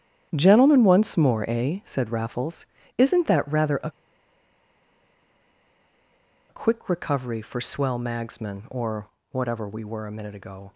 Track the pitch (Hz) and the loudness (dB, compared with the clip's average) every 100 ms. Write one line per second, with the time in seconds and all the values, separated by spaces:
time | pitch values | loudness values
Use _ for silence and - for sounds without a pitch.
0 | _ _ _ 147 175 214 277 277 214 180 | _ _ _ 2 6 8 8 6 6 6
1 | 214 - 143 110 107 117 127 190 - - | 4 2 2 2 -2 -2 -2 -4 -6 -6
2 | 113 113 113 - 143 - - _ _ - | -4 -4 -4 -4 -6 -8 -20 _ _ 0
3 | 262 359 320 160 - 151 151 147 160 _ | 2 2 2 0 2 -2 0 -2 -6 _
4 | _ _ _ _ _ _ _ _ _ _ | _ _ _ _ _ _ _ _ _ _
5 | _ _ _ _ _ _ _ _ _ _ | _ _ _ _ _ _ _ _ _ _
6 | _ _ _ _ _ - - 233 - 170 | _ _ _ _ _ -4 -2 -2 -4 -6
7 | - 139 127 113 110 123 - - 135 123 | -2 -4 -2 -8 -6 -6 -6 -2 -2 -2
8 | 120 117 117 - 107 98 110 127 113 107 | -4 -4 -6 -8 -8 -8 -10 -6 -4 -6
9 | 104 _ _ 131 123 113 104 110 107 110 | -10 _ _ -6 -4 -4 -6 -8 -8 -8
10 | 107 107 104 101 98 95 98 | -8 -10 -10 -12 -14 -14 -16